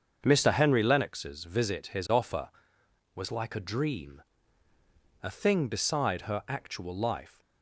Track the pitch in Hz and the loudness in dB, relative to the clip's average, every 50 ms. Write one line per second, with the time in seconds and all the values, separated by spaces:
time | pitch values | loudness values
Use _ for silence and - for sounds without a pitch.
0 | _ _ _ _ - 127 143 139 - 127 98 120 151 151 135 117 107 117 139 143 | _ _ _ _ 4 4 4 6 6 4 4 6 4 6 6 4 4 4 4 2
1 | 107 80 - - - 73 71 78 85 82 87 117 120 98 95 76 67 - - 98 | 2 -4 -8 -12 -12 -12 -12 -12 -14 -4 -2 -2 0 0 -2 -6 -6 -6 -6 -6
2 | 87 - 113 120 113 - - 78 65 - _ - _ _ _ _ _ _ _ _ | 0 2 2 2 2 0 -6 -6 -6 -8 _ -20 _ _ _ _ _ _ _ _
3 | _ _ _ - 120 - 110 117 110 107 - 110 90 87 104 123 151 156 135 87 | _ _ _ -10 -8 -6 -6 -6 -6 -6 -6 -8 -8 -6 -4 -2 -2 -2 -4 -6
4 | 71 71 67 69 - _ _ _ _ _ _ _ _ _ _ _ _ _ _ _ | -10 -14 -18 -20 -20 _ _ _ _ _ _ _ _ _ _ _ _ _ _ _
5 | _ _ _ _ - 95 - - - 202 202 180 147 110 107 104 - - 160 147 | _ _ _ _ -10 -10 -10 0 2 2 4 4 0 -2 -2 -2 -2 -2 0 0
6 | 135 107 92 90 - - 104 101 - - 135 - - - - - 87 90 90 95 | 0 0 0 -2 -2 -4 -4 -4 -4 -6 -8 -8 -6 -10 -12 -10 -8 -8 -6 -2
7 | 110 117 101 69 69 - - _ _ _ _ _ | -2 -2 -2 -4 -8 -16 -20 _ _ _ _ _